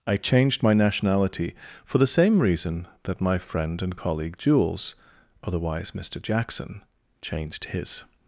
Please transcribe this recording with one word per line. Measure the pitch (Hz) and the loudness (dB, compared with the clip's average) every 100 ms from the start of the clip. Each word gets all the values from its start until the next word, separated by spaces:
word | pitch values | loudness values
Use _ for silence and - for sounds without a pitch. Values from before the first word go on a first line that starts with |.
| - | -2
I | 101 | -2
changed | - 127 135 - | 2 4 4 2
my | 113 | 4
nationality | 107 104 - 101 98 95 - 87 - - - | 6 4 2 0 2 0 -2 -6 -6 -20 -20
for | - 123 | -2 2
the | 131 | 2
same | - 190 208 | 4 4 4
reason | 110 85 87 85 87 _ | 4 2 -2 -6 -8 _
that | - 92 | -8 -2
my | 92 92 | 0 0
friend | - 85 80 82 | -2 -4 -2 -4
and | 92 | -6
colleague, | 90 90 78 80 85 | -4 -4 -2 -4 -2
Jules, | 143 147 82 85 - - _ _ _ _ | 2 4 2 -2 -8 -10 _ _ _ _
otherwise | - 87 82 80 85 | -6 -2 -2 -4 -6
Mister | - 90 - | -8 -8 -8
Jackson, | - 110 117 - - 101 _ _ _ _ | -2 -2 -2 -6 -8 -14 _ _ _ _
changed | - 80 78 - - | -8 -6 -6 -10 -8
his. | 92 - - - _ | -6 -6 -10 -12 _